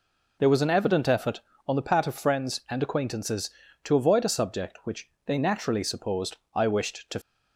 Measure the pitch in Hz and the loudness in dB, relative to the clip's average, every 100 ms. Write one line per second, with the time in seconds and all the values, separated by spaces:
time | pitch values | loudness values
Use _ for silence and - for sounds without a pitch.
0 | _ _ _ _ 139 139 151 175 214 180 | _ _ _ _ 4 4 4 2 2 2
1 | 135 123 - - _ _ - 139 - 175 | 2 0 0 -6 _ _ -2 -2 2 0
2 | 156 - 147 139 131 - - 127 139 151 | 0 -2 0 0 -2 -8 -8 -4 -2 -2
3 | 131 113 - 107 - - - _ - 143 | -2 -6 -4 -4 -6 -12 -20 _ 0 4
4 | 131 220 226 - 104 98 90 - - - | 6 4 2 -2 -4 -4 -8 -8 -10 -10
5 | - _ - 143 147 208 - 110 92 110 | -12 _ -4 -2 0 -2 -2 -2 -2 -6
6 | - 95 92 - _ - 110 104 - - | -4 -4 -4 -8 _ 0 2 2 -2 -10
7 | - - - _ _ | -10 -10 -10 _ _